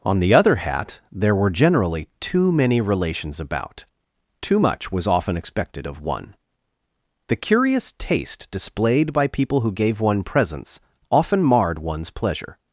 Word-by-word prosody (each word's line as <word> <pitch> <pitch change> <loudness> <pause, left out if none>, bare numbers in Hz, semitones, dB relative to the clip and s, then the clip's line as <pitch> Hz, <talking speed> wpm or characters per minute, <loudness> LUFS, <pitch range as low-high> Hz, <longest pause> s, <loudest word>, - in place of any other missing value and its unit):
On 95 0 +1
the 90 - +3
other - - +7
hat, - - -5
there 105 -1 +1
were 100 +1 +2
generally 90 - +2
too 180 0 +1
many 125 -6 +3
relations 85 -7 -3
about, 80 - -8 0.6
too - - +2
much - - 0
was 90 -2 0
often 90 0 +1
expected 85 - -6
of 70 +1 -11
one, 80 - -6 0.9
the - - +1
curious 255 +3 +1
taste - - -3
displayed 125 +9 0
by 145 -1 +2
people 135 0 -1
who 115 -1 -1
gave 110 +2 -1
one 105 -2 +1
presents - - -1 0.3
often 185 +7 +3
marred 120 - +3
one's 80 0 -6
pleasure. - - -5
105 Hz, 150 wpm, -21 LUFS, 85-140 Hz, 0.9 s, other